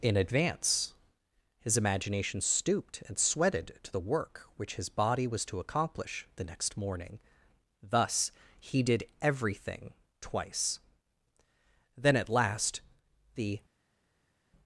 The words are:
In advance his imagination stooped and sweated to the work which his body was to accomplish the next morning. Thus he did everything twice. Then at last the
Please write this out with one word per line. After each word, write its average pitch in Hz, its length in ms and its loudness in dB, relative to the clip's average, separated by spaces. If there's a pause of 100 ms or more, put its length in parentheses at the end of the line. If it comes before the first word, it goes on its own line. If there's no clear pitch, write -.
In 107 160 4
advance - 760 0 (640)
his 113 180 0
imagination 101 640 0
stooped - 680 0
and 101 100 -8
sweated 151 640 0
to - 100 -14
the 98 100 -2
work 113 440 -4 (140)
which 104 180 -6
his 117 140 -6
body 120 360 2
was 113 200 -2
to 92 160 -6
accomplish - 760 -4
the - 80 -8
next - 320 -6
morning. 95 420 -6 (640)
Thus 107 520 0 (260)
he 131 240 0
did 117 220 4 (160)
everything 110 720 -2 (260)
twice. - 600 -4 (1200)
Then 139 140 8
at 107 120 0
last 110 520 2 (540)
the 104 240 -2 (1040)